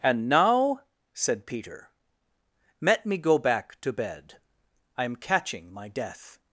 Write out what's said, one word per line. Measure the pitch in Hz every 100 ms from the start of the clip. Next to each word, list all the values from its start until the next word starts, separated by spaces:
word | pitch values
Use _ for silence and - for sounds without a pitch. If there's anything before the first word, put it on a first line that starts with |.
''And | 135 120 117
now/' | 151 202 247 277 269 _ _ _
said | - - 113
Peter, | - 120 92 76 - _ _ _ _ _ _ _ _ _
'Let | 165 226
me | 214 190
go | 156 151
back | 127 113 - -
to | 135
bed. | 123 104 76 71 - _ _ _ _ _ -
I |
am | 123
catching | 120 - 185 - 95 85
my | 98 104
death." | 117 110 - - - _